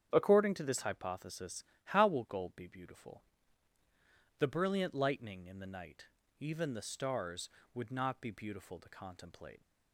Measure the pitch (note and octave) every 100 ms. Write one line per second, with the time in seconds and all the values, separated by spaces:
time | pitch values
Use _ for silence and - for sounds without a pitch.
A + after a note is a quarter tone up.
0 | _ D#3 - G#3 G3+ F3+ C#3+ B2 G#2+ G2
1 | F#2 F#2 F#2 - F#2 - - _ - F#3+
2 | G#3+ C#3+ A2 G2+ F2+ - F2+ F#2 F2 -
3 | - - _ _ _ _ _ _ _ _
4 | _ - _ _ C#3+ D#3+ F#3+ G3 F3+ C3+
5 | C#3 C#3 A2+ F#2 F2+ F#2+ F#2+ F#2+ E2+ -
6 | - _ _ _ D3 D#3+ D#3+ A2+ - -
7 | C3+ B2+ F2 F2 - - - B2 A2+ C3
8 | C3 B2+ A#2+ G2 G#2+ G2 - F2 - -
9 | F#2+ F2 F2+ - D2 G1+ _ _ _